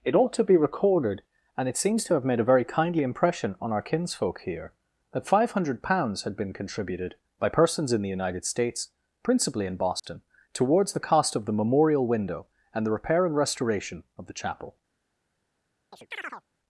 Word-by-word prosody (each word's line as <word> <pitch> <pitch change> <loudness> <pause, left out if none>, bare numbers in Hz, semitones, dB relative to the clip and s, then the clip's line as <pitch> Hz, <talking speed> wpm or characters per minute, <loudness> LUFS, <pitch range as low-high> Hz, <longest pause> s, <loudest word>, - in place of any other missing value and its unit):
It - - 0
ought 250 -1 +5
to 230 - +2
be 190 -4 +7
recorded 150 - +2 0.3
(and 130 -1 -2
it 125 - -5
seems 215 +3 +2
to 175 - +2
have 135 -5 -1
made 125 -2 +1
a 115 - +1
very 130 -1 +7
kindly 160 +4 0
impression 155 - -1
on 115 - -4
our 105 -1 -1
kinsfolk 170 +3 -3
here) - - -9 0.4
that - - -6
five 215 +4 +4
hundred 155 - -2
pounds 180 - 0
had 100 - -6
been 100 -2 -6
contributed 90 -2 -7 0.2
by - - 0
persons 165 -3 +3
in 115 -3 +2
the 100 - -4
United 95 -2 -5
States, 120 -1 -2 0.3
principally 155 - +1
in 95 - -7
Boston, 90 0 -4 0.3
towards 180 +10 +3
the - - -5
cost 155 -2 +3
of 105 - -4
the 110 -1 -1
memorial 135 +4 +4
window, 105 -7 -3 0.3
and 110 -1 -2
the 110 - 0
repair 165 - +2
and 155 - -2
restoration 125 - -1
of - - -16
the - - -15
chapel. - - -8
130 Hz, 180 wpm, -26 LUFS, 105-170 Hz, 0.4 s, be